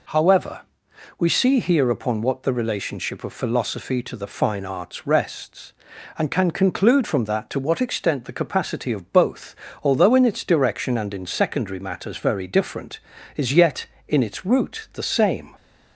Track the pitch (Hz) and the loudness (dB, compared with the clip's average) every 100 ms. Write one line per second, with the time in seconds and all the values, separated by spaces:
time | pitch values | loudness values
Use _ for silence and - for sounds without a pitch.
0 | - 156 170 190 - - - _ _ - | -2 2 4 4 2 -14 -16 _ _ -20
1 | - - 165 - 247 269 175 165 127 117 | -20 -2 0 2 2 2 2 2 2 0
2 | 127 110 117 131 - 123 113 104 - 101 | -2 0 0 0 -2 0 -2 -2 -6 -8
3 | - 101 104 - 117 120 120 - - 127 | -8 -6 -8 -4 0 0 -2 -8 -4 -4
4 | 120 107 104 - 120 101 95 92 87 - | -4 -10 -10 -2 -2 0 -6 -8 -8 -10
5 | 139 151 107 - - - - _ - - | 0 0 0 -12 -16 -18 -20 _ -20 -20
6 | - - 156 - 185 - 196 - 214 277 | -16 -4 0 2 0 2 0 4 4 4
7 | 226 143 107 107 107 139 135 165 254 - | 2 0 0 -4 -2 -4 -2 -2 -2 0
8 | 170 143 127 - 143 190 - 160 131 107 | 0 0 -6 -6 -2 -2 -2 -4 -4 -4
9 | 90 92 80 - - - - - 139 135 | 2 4 4 -2 -18 -18 -20 -2 0 4
10 | 190 262 254 - - 160 127 - - 120 | 6 6 4 0 0 2 2 0 -2 -2
11 | 104 98 92 - 196 147 98 95 95 90 | -2 -6 -8 -2 -2 -2 -4 -6 -6 -8
12 | - 92 135 101 92 185 - - 82 - | -10 -4 -2 -2 0 0 0 -10 -12 -16
13 | _ - - - 123 147 170 - - _ | _ -20 -12 -6 2 4 4 2 -14 _
14 | - 147 110 - 180 254 - - - - | 0 0 0 -4 0 0 0 -8 -12 -8
15 | - - 208 101 - - _ _ _ | -4 0 2 0 -8 -20 _ _ _